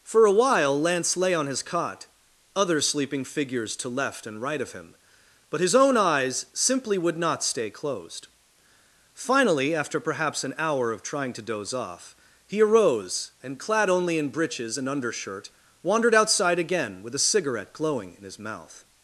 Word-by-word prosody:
For 225 0 +6
a 205 - +6
while 195 - +4
Lance 170 +2 +1
lay 185 +1 +1
on 155 -4 0
his 130 -3 -3
cot, - - -5 0.5
other 175 -6 +2
sleeping 140 -1 0
figures 130 -6 -5
to 130 - -6
left 130 -1 -5
and 110 -1 -12
right - - -4
of - - -8
him, - - -17 0.5
but 150 - -4
his 185 +5 +3
own 270 -1 +7
eyes 135 -10 +1
simply 250 -6 +1
would 170 -2 -1
not 165 -1 -1
stay - - -1
closed. - - -9 0.9
Finally, 165 - +2
after 155 +1 -3
perhaps 155 -1 -2
an 135 0 -7
hour 145 -7 -1
of 110 -5 -8
trying 140 - -6
to 115 - -11
doze 105 0 -7
off, 115 -9 -9 0.3
he 205 +3 -2
arose 215 - +3
and, 130 +1 -11
clad 215 -2 +1
only 180 -2 +1
in 150 -2 -2
breeches 140 -6 -4
and 135 -1 -5
undershirt, 135 -5 -6 0.3
wandered 225 +6 +3
outside 215 -5 +5
again 160 - -3
with 120 - -13
a 140 - -4
cigarette 185 +9 +1
glowing 135 - -4
in 100 - -25
his 95 -1 -15
mouth. - - -13
155 Hz, 175 wpm, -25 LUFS, 130-185 Hz, 0.9 s, own